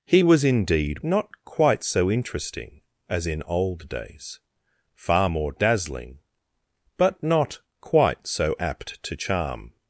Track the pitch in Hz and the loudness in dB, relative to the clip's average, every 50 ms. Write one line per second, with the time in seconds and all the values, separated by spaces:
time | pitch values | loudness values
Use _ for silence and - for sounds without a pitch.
0 | _ - - 185 185 165 170 147 139 135 127 117 95 - 80 78 76 73 73 - | _ 4 4 6 8 6 6 6 6 2 2 2 2 2 2 0 0 -2 -4 -6
1 | - 160 180 208 - _ - _ _ - - - 156 143 110 - - - - 98 | -4 -2 -2 -2 -2 _ -18 _ _ -10 0 2 4 4 4 2 -2 -2 0 0
2 | 90 92 107 123 123 - - - - - - - 58 - - - _ _ _ _ | 2 2 0 0 -2 -4 -6 -8 -8 -8 -10 -12 -14 -14 -18 -20 _ _ _ _
3 | _ - 92 90 82 87 78 78 - - 87 90 95 95 90 82 67 - 65 58 | _ -6 -4 -4 -2 -2 -4 -4 -4 -2 -2 0 0 -2 -4 -8 -10 -10 -8 -8
4 | 55 - - - - - - _ _ _ _ _ _ _ _ _ _ _ _ _ | -8 -10 -16 -18 -18 -18 -18 _ _ _ _ _ _ _ _ _ _ _ _ _
5 | - - 85 90 98 92 82 78 76 73 67 - 101 110 117 101 85 73 67 62 | -2 0 2 2 2 2 0 -2 -4 -4 -2 0 2 2 2 0 -2 -6 -10 -10
6 | 62 62 65 69 _ _ _ _ _ _ _ _ _ _ _ _ _ _ _ - | -10 -14 -18 -20 _ _ _ _ _ _ _ _ _ _ _ _ _ _ _ 0
7 | 175 190 - _ - 156 165 156 143 - - - _ _ _ _ - - - 156 | 0 0 2 _ -2 0 2 2 2 0 -4 -18 _ _ _ _ -6 2 4 4
8 | 135 85 - _ _ - - - 82 78 - - 85 80 65 _ - - - _ | 4 4 2 _ _ -10 -2 -2 0 0 0 -2 -2 -4 -4 _ -10 -16 -16 _
9 | - - 82 76 - - 98 90 80 69 62 57 52 58 _ _ _ | -10 -10 -10 -8 -4 -2 -2 -2 -2 -4 -6 -10 -12 -18 _ _ _